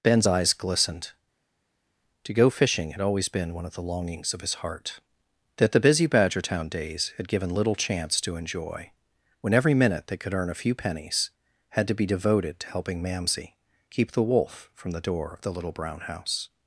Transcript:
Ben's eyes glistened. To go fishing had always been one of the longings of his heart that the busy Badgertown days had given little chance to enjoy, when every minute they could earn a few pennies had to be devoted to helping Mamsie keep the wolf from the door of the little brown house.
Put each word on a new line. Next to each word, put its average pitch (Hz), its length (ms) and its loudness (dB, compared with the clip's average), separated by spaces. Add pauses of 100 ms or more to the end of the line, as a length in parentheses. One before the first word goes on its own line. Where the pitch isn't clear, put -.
Ben's 113 240 6
eyes 90 280 4
glistened. 87 580 -4 (1120)
To - 100 -10
go 117 160 8
fishing 85 440 2
had 98 80 -8
always 98 280 0
been 85 240 -4
one 85 140 -8
of 85 80 -12
the 90 80 -8
longings 87 500 -4
of 90 80 -10
his - 140 -6
heart - 460 -10 (560)
that 113 140 6
the 113 100 4
busy 151 260 4
Badgertown 92 640 2
days 78 480 -6
had 92 100 -8
given 92 240 0
little 104 220 2
chance 85 460 -2
to 87 160 -6
enjoy, 80 540 -8 (500)
when 104 120 2
every 139 220 4
minute 110 320 4
they 95 100 -6
could 90 160 -6
earn 92 160 0
a 87 60 -4
few 120 180 -2
pennies 80 560 -4 (420)
had 107 180 0
to 107 60 0
be 104 120 2
devoted 95 520 2
to - 100 -10
helping 90 340 -4
Mamsie 90 520 -4 (360)
keep - 220 0
the 120 100 2
wolf - 500 0
from 90 200 -8
the 82 80 -4
door 82 320 -4
of - 100 -18
the 98 100 -4
little 85 200 -6
brown 80 280 -8
house. - 480 -8 (180)